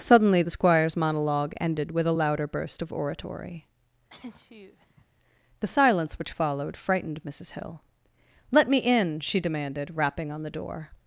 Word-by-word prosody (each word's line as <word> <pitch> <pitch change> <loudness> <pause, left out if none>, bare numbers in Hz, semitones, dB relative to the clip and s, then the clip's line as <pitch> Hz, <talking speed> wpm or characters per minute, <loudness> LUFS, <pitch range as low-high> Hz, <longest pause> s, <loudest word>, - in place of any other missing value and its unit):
Suddenly 210 -7 +7
the 170 0 -3
squire's 165 -2 +3
monologue 150 -2 0
ended 160 -3 -2
with 165 0 0
a 165 - +3
louder 150 -2 0
burst 150 - -5
of 165 - -11
oratory. 150 +3 -7 1.9
The - - -2
silence 220 - +3
which 165 - -6
followed 145 -3 -3
frightened 165 -5 -3
Missus 145 -1 -9
Hill. 160 -1 -12 0.7
'Let 300 +2 +6
me 275 - +4
in!' 230 -11 +2
she 160 +6 0
demanded, 150 -2 -5
rapping 150 +1 -1
on 150 +1 -8
the 155 - -7
door. 155 0 -10
160 Hz, 145 wpm, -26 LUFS, 150-175 Hz, 1.9 s, Suddenly